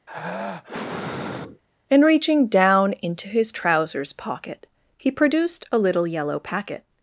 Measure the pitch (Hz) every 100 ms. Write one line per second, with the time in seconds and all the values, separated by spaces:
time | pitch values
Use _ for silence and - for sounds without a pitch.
0 | - - 82 95 98 - - - - -
1 | 85 - - - - - _ _ _ 277
2 | 302 311 311 302 226 196 190 196 196 -
3 | 175 170 196 226 226 - 175 160 156 -
4 | 143 - - - - - - _ _ _
5 | 269 269 294 311 339 - - 233 190 180
6 | 170 165 147 147 - 185 202 - _ _